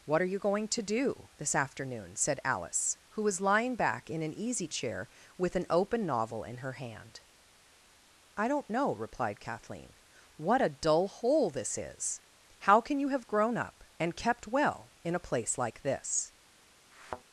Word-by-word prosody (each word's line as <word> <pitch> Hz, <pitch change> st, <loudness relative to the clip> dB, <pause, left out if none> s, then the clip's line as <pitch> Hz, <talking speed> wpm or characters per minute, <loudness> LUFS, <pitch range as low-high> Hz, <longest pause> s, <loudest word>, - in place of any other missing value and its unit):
"What 155 Hz, +4 st, +3 dB
are -, -, +4 dB
you 195 Hz, +2 st, -2 dB
going 210 Hz, +1 st, 0 dB
to 235 Hz, -, +1 dB
do 220 Hz, +5 st, -1 dB
this 150 Hz, -2 st, +1 dB
afternoon?" 130 Hz, -, -3 dB
said -, -, +2 dB
Alice, -, -, +1 dB
who 215 Hz, -, -5 dB
was 205 Hz, -3 st, +1 dB
lying 215 Hz, +6 st, +4 dB
back 180 Hz, -6 st, 0 dB
in 160 Hz, +1 st, -4 dB
an 155 Hz, 0 st, -3 dB
easy 195 Hz, +2 st, -3 dB
chair -, -, -4 dB, 0.3 s
with 180 Hz, -1 st, 0 dB
an 180 Hz, -2 st, 0 dB
open 195 Hz, +6 st, +3 dB
novel 115 Hz, -, -2 dB
in 120 Hz, +4 st, -11 dB
her 130 Hz, +1 st, -7 dB
hand. 115 Hz, -4 st, -13 dB, 1.1 s
"I 210 Hz, +2 st, +1 dB
don't 285 Hz, -2 st, -1 dB
know," 255 Hz, +6 st, +1 dB
replied -, -, -5 dB
Kathleen. -, -, -11 dB, 0.4 s
"What 220 Hz, +12 st, +3 dB
a 155 Hz, -10 st, +2 dB
dull 160 Hz, +5 st, +4 dB
hole 255 Hz, +9 st, +3 dB
this -, -, -3 dB
is! -, -, -4 dB, 0.4 s
How 200 Hz, +2 st, +9 dB
can 280 Hz, +5 st, -2 dB
you 280 Hz, -, +1 dB
have 275 Hz, -3 st, -1 dB
grown 210 Hz, +1 st, +2 dB
up -, -, -5 dB, 0.2 s
and 165 Hz, +1 st, -1 dB
kept 235 Hz, +1 st, 0 dB
well 275 Hz, +7 st, +1 dB
in 170 Hz, 0 st, -1 dB
a 175 Hz, -, -4 dB
place -, -, 0 dB
like -, -, -3 dB
this?" -, -, 0 dB
195 Hz, 175 wpm, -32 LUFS, 155-235 Hz, 1.1 s, How